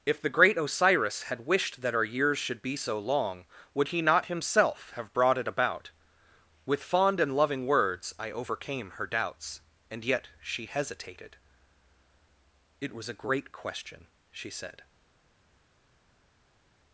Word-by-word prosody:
If 450 - 0
the - - 0
great 190 +1 +8
Osiris 180 +5 +3
had 120 -2 -7
wished 185 -8 +1
that 125 -1 -1
our 115 -1 +3
years 135 +6 +1
should 120 -3 -4
be 130 +4 -4
so 135 -6 -3
long, 100 -6 -2 0.3
would 145 0 +1
he 170 -1 0
not 155 -1 +5
himself 175 +4 +1
have 115 -4 -10
brought 130 +1 +5
it 125 - -4
about?' - - -1 0.7
"With 145 +1 -1
fond 190 +1 +3
and 140 -4 +1
loving 145 -3 +2
words 125 -10 +1
I - - -7
overcame 125 -9 -6
her - - -6
doubts, 80 0 -4 0.3
and 110 0 -10
yet 130 +1 0
she 115 -2 -6
hesitated. 145 +3 -7 1.4
It 140 - -7
was 115 +1 -10
a - - -6
great 135 +5 -3
question, - - -10 0.2
she - - -11
said. - - -11
135 Hz, 145 wpm, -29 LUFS, 115-150 Hz, 1.4 s, great